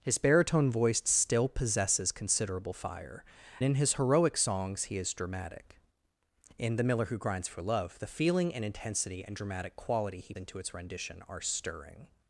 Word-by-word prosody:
His 125 -4 +2
baritone 155 -1 +5
voice 115 -1 +3
still 115 +2 +5
possesses 100 -8 +2
considerable 95 -3 -1
fire, - - -11 0.4
in 135 +1 +3
his 145 -1 +4
heroic 145 +3 +4
songs 95 0 +1
he 100 - -6
is 95 0 -2
dramatic. 90 -1 -9 0.8
In 115 -1 -2
"The 120 - +1
Miller 120 -1 +2
who 115 0 -5
grinds 95 -3 -3
for - - -11
Love," 90 -3 -2
the 105 - -8
feeling 175 - +1
and 115 - -6
intensity 100 -3 -4
and 105 - -11
dramatic 95 -3 -8
quality 105 -6 -3
he 90 - -14
into 95 +1 -11
its 95 - -7
rendition 90 +1 -9
are - - -11
stirring. - - -5
105 Hz, 165 wpm, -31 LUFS, 95-125 Hz, 0.8 s, baritone